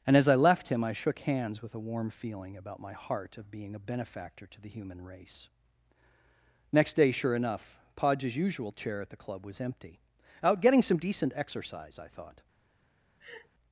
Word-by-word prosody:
And 135 +1 +8
as 140 0 +6
I 140 - +8
left 175 +7 +5
him 120 -3 0
I 115 -1 -3
shook 150 +7 -3
hands 120 -7 -3
with 115 -1 -13
a - - -8
warm 115 0 -5
feeling 100 -4 -11
about 95 +2 -13
my - - -13
heart - - -8
of 105 -3 -17
being 105 -1 -12
a - - -12
benefactor 100 -4 -9
to 100 - -22
the 105 - -15
human 95 -4 -13
race. 90 0 -14 1.2
Next 150 +1 +5
day, 150 -5 +6
sure 125 0 0
enough, 115 - -5 0.2
Podge's 135 -3 0
usual 165 - -2
chair 105 -1 -7
at 100 - -12
the - - -17
club 95 +1 -12
was 100 +5 -11
empty. 125 -9 -9 0.4
"Out 200 - +4
getting 250 +5 +8
some 190 -5 +2
decent 185 +5 -2
exercise," - - -8
I - - -15
thought. - - -18
115 Hz, 185 wpm, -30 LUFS, 100-140 Hz, 1.2 s, And